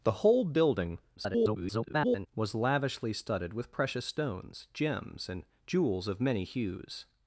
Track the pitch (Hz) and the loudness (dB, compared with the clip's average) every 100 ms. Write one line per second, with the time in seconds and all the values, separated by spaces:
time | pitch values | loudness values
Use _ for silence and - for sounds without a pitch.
0 | 113 104 208 247 190 147 160 98 85 82 | 2 4 6 6 4 4 4 4 -2 -4
1 | _ - 101 117 110 104 90 107 113 151 | _ -8 -2 2 2 2 -2 -2 0 0
2 | 226 156 95 - 107 110 123 143 131 - | 2 0 -2 -4 -2 0 2 2 0 -2
3 | 117 104 - 98 85 107 117 - 135 123 | -4 -4 -2 -2 -2 -6 -6 -2 -2 -2
4 | - - 147 90 - - - - 151 117 | -6 -4 -4 -4 -10 -16 -16 -4 -2 -2
5 | - - - 92 - _ - 180 147 92 | -8 -10 -8 -8 -10 _ -2 2 2 2
6 | 95 95 135 110 92 131 104 90 - - | -2 0 0 0 -2 -4 -4 -4 -10 -14
7 | - _ | -16 _